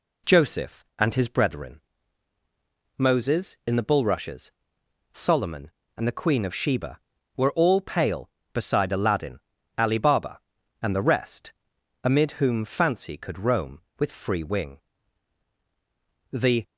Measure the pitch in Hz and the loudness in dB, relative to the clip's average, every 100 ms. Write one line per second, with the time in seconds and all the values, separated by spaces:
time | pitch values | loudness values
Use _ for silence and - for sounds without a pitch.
0 | _ _ - 180 147 - 64 - _ - | _ _ 4 6 6 -2 -8 -12 _ 0
1 | 107 131 120 - 101 73 65 71 _ _ | 0 2 0 2 0 0 -12 -16 _ _
2 | _ _ _ _ _ _ _ _ _ - | _ _ _ _ _ _ _ _ _ 0
3 | 131 127 120 165 190 - - 120 110 147 | 2 2 2 -2 -2 -8 -2 -2 2 2
4 | 110 87 - 65 - _ _ _ _ _ | 2 0 -4 -10 -12 _ _ _ _ _
5 | _ - - 156 92 76 71 _ _ - | _ -6 0 0 0 -8 -14 _ _ -4
6 | 117 - 175 135 98 - - 123 71 - | -4 -2 0 0 0 -4 -2 -2 -4 -14
7 | _ _ _ - 135 - 170 196 196 180 | _ _ _ -2 -2 2 4 2 0 -2
8 | 131 78 62 _ _ 120 - 110 95 95 | 0 -2 -8 _ _ -4 0 0 2 0
9 | 104 101 71 62 _ _ _ - 113 110 | 0 0 -4 -14 _ _ _ -2 0 2
10 | 143 131 - - _ _ _ _ 110 95 | 2 2 -2 -14 _ _ _ _ -2 0
11 | 120 139 - - - _ _ _ _ _ | 2 0 -2 -12 -12 _ _ _ _ _
12 | 127 139 151 - 135 113 110 - 165 120 | 2 2 2 0 0 0 -4 -2 -2 -2
13 | - 76 - 92 110 117 69 71 _ _ | -6 -8 -10 -4 0 0 -2 -12 _ _
14 | - - - 92 76 101 76 67 _ _ | -6 -6 -4 -4 -2 -4 -4 -12 _ _
15 | _ _ _ _ _ _ _ _ _ _ | _ _ _ _ _ _ _ _ _ _
16 | _ _ _ 131 127 120 - | _ _ _ 0 2 2 -2